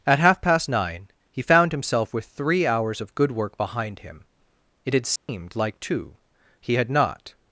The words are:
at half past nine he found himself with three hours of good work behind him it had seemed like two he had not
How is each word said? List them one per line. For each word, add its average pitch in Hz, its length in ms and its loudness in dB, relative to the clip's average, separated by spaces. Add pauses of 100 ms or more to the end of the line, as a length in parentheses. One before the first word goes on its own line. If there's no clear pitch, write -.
at 139 120 4
half 175 240 4
past 165 260 0
nine 95 440 -4 (200)
he 127 120 -8
found 170 280 4
himself 131 400 -2
with 113 140 -4
three 165 420 -2
hours 113 360 0
of 104 140 -10
good 143 180 2
work 110 240 -4
behind 101 440 -6
him 80 260 -18 (600)
it 131 80 0
had 123 140 2
seemed 90 480 -8
like 110 240 -2
two - 380 -4 (420)
he 120 160 0
had 120 140 0
not 131 440 0 (180)